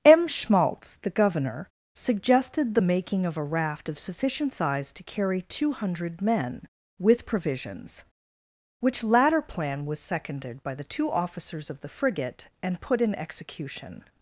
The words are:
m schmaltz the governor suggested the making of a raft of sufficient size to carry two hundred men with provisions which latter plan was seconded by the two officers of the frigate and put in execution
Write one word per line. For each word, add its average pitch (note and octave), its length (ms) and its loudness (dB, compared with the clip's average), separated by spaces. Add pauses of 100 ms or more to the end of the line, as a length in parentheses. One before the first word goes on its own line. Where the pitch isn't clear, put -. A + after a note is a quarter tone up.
m E4 240 10
schmaltz - 760 0
the F#3 80 -2
governor D3+ 580 0 (240)
suggested B3+ 800 2
the A3+ 80 4
making F#3 460 2
of E3+ 100 -4
a D#3 80 -2
raft D#3 460 -2
of D3+ 80 -8
sufficient C4+ 560 -2
size C#3+ 400 -2
to - 100 -14
carry F#3+ 400 -2
two D4 300 -2
hundred E3+ 500 -4
men F#3+ 460 -2 (320)
with A3 260 4
provisions - 800 -4 (760)
which B3 240 0
latter C4 380 4
plan C#3+ 440 -4
was D3+ 140 -4
seconded C#3 640 -6
by C3+ 140 -8
the C#3+ 80 -10
two - 260 -4
officers E3+ 640 -4
of C#3+ 100 -10
the - 60 -12
frigate D#3+ 600 -4 (140)
and F3+ 180 -2
put A#3+ 220 0
in G#3+ 140 2
execution - 880 -10 (180)